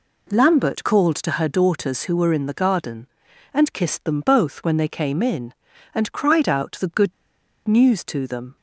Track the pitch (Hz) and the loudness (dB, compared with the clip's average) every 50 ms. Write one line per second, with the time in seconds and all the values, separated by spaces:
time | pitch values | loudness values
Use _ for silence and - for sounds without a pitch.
0 | _ _ _ _ _ _ 202 220 254 320 349 285 165 139 - - - - 214 208 | _ _ _ _ _ _ 2 4 4 4 4 4 2 0 -4 -4 -2 2 2 4
1 | 180 170 147 - - 170 151 - 165 151 - 185 180 185 160 - - 139 131 - | 4 2 0 -2 -4 -4 -2 -2 -2 0 2 2 2 2 0 0 -4 -4 -4 -4
2 | - - 175 175 175 170 160 147 139 139 139 - 185 190 196 175 - 117 113 113 | -4 -4 -2 0 2 2 0 0 -2 -4 -4 -2 -2 0 0 -2 -4 -6 -12 -12
3 | 127 _ _ _ _ _ _ - _ _ - 269 302 - _ - 180 - - - | -14 _ _ _ _ _ _ -20 _ _ 2 2 2 2 _ -4 -4 -4 -4 -4
4 | _ 165 151 147 147 269 277 254 175 143 - - - 170 160 156 156 151 - - | _ -2 -2 0 2 2 2 4 2 0 -4 -4 -2 0 0 0 0 -2 -4 -4
5 | 156 139 139 160 220 254 196 131 120 117 - _ _ _ _ - - _ _ 233 | -4 -2 -2 -2 -2 -2 -4 -4 -8 -10 -14 _ _ _ _ -20 -20 _ _ -4
6 | 220 - - - - 285 320 330 285 - 143 139 139 - - - 190 170 _ - | -4 -4 -6 -2 0 2 2 2 2 0 0 -2 -2 -6 -6 -6 -6 -4 _ 0
7 | 202 185 _ _ _ _ _ _ _ _ _ _ _ 214 214 233 254 254 226 180 | 0 0 _ _ _ _ _ _ _ _ _ _ _ 0 4 4 4 4 4 0
8 | - - - 143 131 123 123 120 123 127 - _ | -4 -6 -6 -6 -4 -4 -6 -8 -8 -12 -16 _